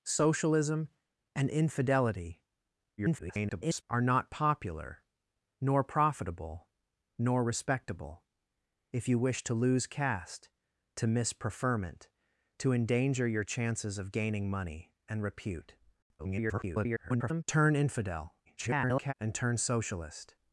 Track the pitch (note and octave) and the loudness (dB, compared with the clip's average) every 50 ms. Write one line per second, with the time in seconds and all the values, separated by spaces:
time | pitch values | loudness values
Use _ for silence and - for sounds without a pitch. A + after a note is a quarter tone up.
0 | _ - - - D3+ D#3 D#3 - - D#3 D#3 D#3 D3 D3 D#3 D#3 D#3+ - _ _ | _ -4 2 4 4 4 4 4 2 4 4 4 2 2 0 -2 -2 -6 _ _
1 | _ _ _ _ _ _ _ - C#3 - - D3+ D#3+ D3+ - - C3 B2+ C3+ C3+ | _ _ _ _ _ _ _ 0 0 2 4 2 2 2 2 0 2 4 4 4
2 | B2+ A2+ G2+ F2 E2+ E2+ E2 _ _ _ _ _ _ _ _ _ _ _ _ - | 4 2 0 -2 -6 -8 -12 _ _ _ _ _ _ _ _ _ _ _ _ 0
3 | G3+ F3+ D#3 - - - - G#2 G#2 G2+ - E2 - D#3+ E3 - _ - A#2 A#2+ | 0 0 0 0 -4 -6 -4 -2 -2 -2 -4 -2 -2 -4 -4 -4 _ -2 0 2
4 | B2 B2+ B2+ C3 - _ - - D3+ D3+ D3 - - F#2+ D#2+ D#2 C#2+ B1+ E2 - | 4 4 4 2 2 _ -4 0 0 0 0 0 -4 -8 -6 -6 -8 -10 -12 -16
5 | _ _ _ _ _ _ _ _ _ _ _ _ C3 C3+ C3+ C#3 C3 - - D#3 | _ _ _ _ _ _ _ _ _ _ _ _ 0 2 2 2 2 2 2 2
6 | D3+ D3+ C#3 - F2 F#2 E2+ E2+ E2 D#2+ D#2+ F2 - _ _ _ _ _ _ _ | 2 2 2 -2 -6 -8 -6 -8 -8 -8 -10 -12 -14 _ _ _ _ _ _ _
7 | _ _ _ - A#2 B2 B2+ B2+ A#2+ A#2 A2+ - - - C3+ B2 _ - F#2+ E2 | _ _ _ -2 0 2 2 2 2 0 -2 -2 -2 -2 -2 -2 _ -10 -10 -10
8 | D#2 C#2+ D#2+ - _ _ _ _ _ _ _ _ _ _ _ _ _ _ - B2 | -10 -12 -14 -16 _ _ _ _ _ _ _ _ _ _ _ _ _ _ -6 -4
9 | - B2+ B2 A#2 B2 C3 A#2+ - - - A#2+ A2+ B2 B2+ B2+ B2+ A#2+ - - - | 0 2 2 2 2 0 -2 -2 -4 -2 0 2 4 4 4 2 0 -2 -4 -2
10 | C#3+ C3+ A2+ F2+ - - - - - _ _ _ _ _ _ _ _ _ _ - | -2 -2 -2 -4 -6 -12 -16 -16 -18 _ _ _ _ _ _ _ _ _ _ -2
11 | A#2+ A2+ A2+ A#2+ A#2 - - _ - A2 - - - B2+ A#2+ G#2+ F#2+ E2+ - - | 0 2 2 2 0 -2 -4 _ -6 -6 -4 -2 0 0 0 0 -2 -6 -8 -14
12 | - _ _ _ _ _ _ _ _ _ _ _ - C3+ B2+ A#2+ A#2 A2 B2 A#2+ | -20 _ _ _ _ _ _ _ _ _ _ _ 2 2 4 4 4 4 2 4
13 | C3 C#3 C3+ B2+ B2 A#2 A2 G#2+ G2+ - - B2+ A#2 A#2 A2+ - - G#2+ G2 G2+ | 4 2 2 2 0 2 2 0 -2 -2 -2 -2 -2 -2 -2 -2 -4 -6 -6 -6
14 | F#2+ G2 - A2+ G#2+ A2 G#2+ G#2 G2 G2 G2 G2 F#2 E2+ D2+ D#2+ - _ _ _ | -8 -4 -2 -2 0 0 0 0 0 0 0 -2 -2 -4 -6 -10 -14 _ _ _
15 | _ - G#2+ G#2+ G#2 G2+ - - - A2 F2+ D2+ - - - _ _ - _ _ | _ -6 -4 -4 -4 -4 -6 -6 -6 -6 -6 -6 -8 -14 -20 _ _ -20 _ _
16 | _ _ _ _ D#2 F#2+ F#2+ G#2+ A2+ A2 G#2+ - - F#2+ D#2+ G#2+ G#2 A#2 A#2 - | _ _ _ _ -6 -4 -2 0 -2 0 -2 -2 -4 -2 -2 -2 0 0 -2 -4
17 | - - B2 A#2+ B2 A#2+ D#3+ E3 D#3+ - - D#3 D3+ D3+ D3+ C#3+ D3 C3 - B2+ | -2 0 0 0 0 0 -2 -4 -4 2 4 6 6 6 6 4 2 2 0 -2
18 | G#2 F#2+ E2+ D#2+ D2+ E2+ _ _ _ - _ - - - C#3 C#3+ C3 B2+ B2 - | -4 -2 -4 -6 -8 -10 _ _ _ -20 _ -8 -4 -2 0 2 2 2 0 0
19 | - C#3 C#3 _ G#2+ A2 G#2 - B2+ A#2+ A#2+ G#2+ - - B2 A#2 A2 - G#2 F2 | 0 -4 -6 _ -4 -4 -2 -2 0 0 0 0 0 0 0 0 0 -2 -6 -6
20 | D#2+ D2+ - - - - _ _ _ _ | -6 -10 -12 -16 -18 -18 _ _ _ _